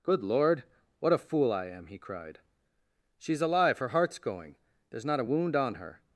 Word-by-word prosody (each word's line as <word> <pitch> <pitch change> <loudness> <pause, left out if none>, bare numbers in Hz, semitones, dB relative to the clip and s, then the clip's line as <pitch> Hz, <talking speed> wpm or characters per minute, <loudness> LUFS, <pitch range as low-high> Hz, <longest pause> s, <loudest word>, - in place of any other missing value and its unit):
"Good 185 +2 +1
Lord, 155 +4 +2 0.4
what 165 - +4
a - - +5
fool 155 -2 0
I 95 -2 -3
am!" 90 -1 -15
he 100 - -15
cried. 85 -6 -13 0.8
"She's 160 -1 -4
alive! 175 +2 +3
Her 130 -1 -4
heart's 165 +3 +1
going! 80 -6 -9 0.3
There's 115 - -11
not 150 -1 0
a 125 - -1
wound 155 +6 -1
on 135 -3 +1
her!" - - -16
145 Hz, 195 wpm, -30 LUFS, -, 0.8 s, a